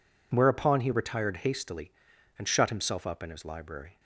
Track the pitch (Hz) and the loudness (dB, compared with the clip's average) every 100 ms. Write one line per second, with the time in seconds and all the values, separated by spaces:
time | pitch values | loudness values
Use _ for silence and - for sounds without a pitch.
0 | _ _ _ 117 131 120 151 139 127 113 | _ _ _ 4 6 6 2 4 2 0
1 | - 113 104 92 - - - 82 78 _ | -2 -2 -2 -2 -4 -4 -8 -10 -10 _
2 | _ _ _ - 107 - 117 104 - 92 | _ _ _ -8 0 2 2 2 -4 -4
3 | 90 85 82 80 78 80 80 76 76 _ | -4 -8 -8 -10 -10 -10 -10 -12 -12 _